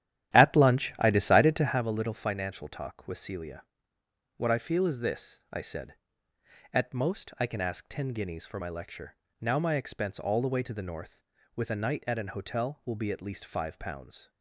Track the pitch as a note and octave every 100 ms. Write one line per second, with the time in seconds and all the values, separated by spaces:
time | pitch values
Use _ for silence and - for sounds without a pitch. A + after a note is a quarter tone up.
0 | _ _ _ A2+ C#3 D3 C3+ B2 - -
1 | A2+ G2+ - G2 D3 D#3 C#3 C3 A2+ A2
2 | A2 G#2 A2 G2 G2 - D2+ - C2+ -
3 | - - - F#2 D#2 B1+ _ _ _ _
4 | _ _ _ _ A#2 A#2 - E3+ F#3 B2+
5 | A#2 - - - _ F2 - D#2 B1 -
6 | _ _ _ _ _ - - E3 - B2
7 | D3 G#3 - - B2 G#2 F2+ - _ -
8 | C3+ A2 F#2 E2 - G2+ F2 E2+ E2+ -
9 | D2 _ _ _ A2+ C3+ E3 D3 - -
10 | G2+ - - A2 C3 B2+ B2+ G#2 F2+ E2
11 | - _ _ _ _ - A#2 G#2 A2 D3+
12 | - A#2 G2 G#2 - A#2+ B2 D3 - G#2+
13 | G#2+ F#2+ G2+ F#2+ - G2 D#2+ - - C#2
14 | B1+ - - _